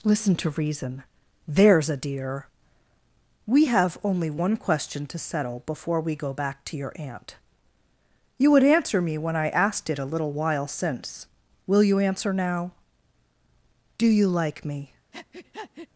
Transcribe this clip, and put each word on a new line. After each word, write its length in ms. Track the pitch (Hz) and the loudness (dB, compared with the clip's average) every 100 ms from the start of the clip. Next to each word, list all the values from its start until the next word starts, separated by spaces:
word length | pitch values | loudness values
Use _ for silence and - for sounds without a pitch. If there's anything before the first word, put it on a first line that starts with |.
Listen 300 | 220 208 202 170 | 2 2 2 0
to 120 | 160 | 0
reason, 540 | 151 151 151 127 131 - _ _ _ - | -2 -4 -4 -8 -10 -16 _ _ _ -2
there's 400 | 151 208 170 147 | 6 8 8 4
a 80 | |
dear! 520 | 139 143 139 131 139 - _ _ _ _ _ _ _ _ _ | -4 -6 -6 -6 -8 -10 _ _ _ _ _ _ _ _ _
We 200 | - 269 | 2 4
have 340 | 302 233 180 - | 6 4 2 0
only 280 | 208 180 160 | -2 0 -2
one 260 | 147 180 220 | -2 -2 0
question 500 | - 151 - 143 143 | 0 -2 -2 -8 -8
to 100 | 170 | -10
settle 440 | - 160 123 120 - | -6 -6 -6 -8 -8
before 340 | - - 165 | -8 -4 -2
we 160 | 160 151 | -2 -4
go 160 | 143 | -6
back 320 | 135 139 - - | -6 -8 -8 -10
to 120 | 143 | -8
your 160 | 139 - | -8 -10
aunt. 400 | 143 113 - - _ _ _ _ _ _ _ _ _ _ | -12 -12 -18 -20 _ _ _ _ _ _ _ _ _ _
You 120 | 285 | 4
would 120 | 285 | 6
answer 380 | 269 320 - 196 | 6 4 2 -2
me 160 | 170 156 | -2 -4
when 180 | 165 160 | -4 -2
I 140 | 156 | 0
asked 400 | 160 202 - - | 2 0 0 -6
it 80 | 143 | -4
a 80 | 139 | -4
little 260 | 160 151 | -4 -4
while 360 | 147 156 147 143 | -2 -2 -2 -4
since. 580 | - 175 123 - - - _ _ _ - | -4 -4 -4 -10 -16 -20 _ _ _ 0
Will 160 | 202 | 2
you 160 | 208 196 | 4 4
answer 340 | 196 190 208 | 2 0 -4
now? 420 | 190 180 175 180 _ _ _ _ _ _ _ _ _ _ _ _ - | -2 -2 -4 -6 _ _ _ _ _ _ _ _ _ _ _ _ 0
Do 80 | 226 | 4
you 220 | 214 196 | 4 4
like 360 | 175 156 - | 2 -2 -4
me?" 300 | 147 143 143 _ _ - - 359 - 359 427 - 339 | -10 -8 -12 _ _ -20 -18 -20 -16 -14 -14 -16 -20